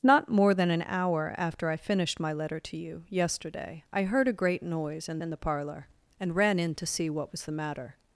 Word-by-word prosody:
Not 275 +3 +8
more 200 -3 +6
than 180 -2 +4
an 170 0 +2
hour 180 -4 0
after 165 -1 -2
I 160 - 0
finished 180 -2 0
my 155 -2 -1
letter 155 +1 -4
to - - -10
you, 165 0 -10
yesterday, 170 -3 -2
I 200 +1 +2
heard 260 +7 +3
a 255 - +4
great 180 -2 +1
noise 160 -2 -4
in 160 -1 -5
in 165 0 -5
the 155 - -6
parlor, 145 -2 -4 0.3
and 180 -2 -3
ran 205 -1 +5
in 170 -2 0
to 170 - -7
see 165 0 0
what 150 -1 -4
was 175 - -6
the 155 - -7
matter. 150 -5 -6
165 Hz, 230 wpm, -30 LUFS, 155-185 Hz, 0.3 s, Not